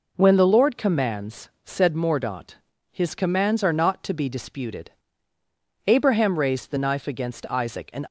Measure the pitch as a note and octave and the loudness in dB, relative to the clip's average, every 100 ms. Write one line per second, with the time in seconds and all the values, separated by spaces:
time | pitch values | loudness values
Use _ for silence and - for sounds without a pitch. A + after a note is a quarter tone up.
0 | _ - F#3+ F#3+ F#3 G#3+ C#4 - G#3 D#3+ | _ 2 4 6 6 6 4 0 -2 0
1 | B2+ G#2 G2+ - - _ - - F3+ D#3 | 0 -4 -8 -12 -20 _ -14 0 0 2
2 | E3 D3 A#2+ F#2 - - _ _ _ - | -2 -2 -4 -8 -16 -20 _ _ _ -6
3 | F3 - F3 F#3 G3+ A3 F#3+ D#3 E3+ F#3 | -4 -2 -2 0 0 0 0 2 0 -2
4 | - D#3 C#3 B2 - C#3+ A#2+ F#2 E2 _ | -8 -4 -4 -6 -10 -8 -8 -8 -14 _
5 | _ _ _ _ _ _ _ _ - B3 | _ _ _ _ _ _ _ _ 2 4
6 | C4+ A3 G#3+ E3 C3+ C3 - C#3 C#3 C#3 | 4 2 2 2 0 0 -4 -4 -2 -2
7 | - B2+ B2 - - B2+ A#2+ - D#2+ C3+ | -4 -6 -6 -8 -2 0 0 -6 -8 -10
8 | D3 | -8